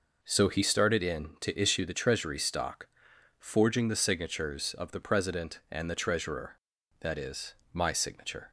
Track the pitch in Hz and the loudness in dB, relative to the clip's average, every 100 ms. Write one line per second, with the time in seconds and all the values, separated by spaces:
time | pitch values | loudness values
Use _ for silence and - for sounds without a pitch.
0 | _ _ - - 98 - 98 - 104 110 | _ _ -4 4 4 4 2 4 4 4
1 | 90 80 76 - - 85 101 - 90 87 | 2 -2 -6 -6 -4 2 2 2 -2 0
2 | - 110 80 71 - 78 60 - - _ | 2 2 0 -2 -2 -2 -4 -8 -20 _
3 | - - _ _ - 110 110 117 117 107 | -20 -20 _ _ 0 4 6 4 0 2
4 | - 87 85 - 78 69 - - 87 92 | 0 0 -2 -4 -4 -4 -6 -6 -8 -8
5 | - 107 92 87 85 - _ 78 82 82 | 0 2 2 -4 -6 -10 _ -6 -4 -2
6 | - 82 80 67 62 - _ _ _ _ | 0 -2 -2 -6 -8 -16 _ _ _ _
7 | 82 80 67 69 - - _ 85 85 73 | -4 -4 -6 -8 -12 -14 _ 0 0 2
8 | - - - - - | -2 -4 -10 -10 -12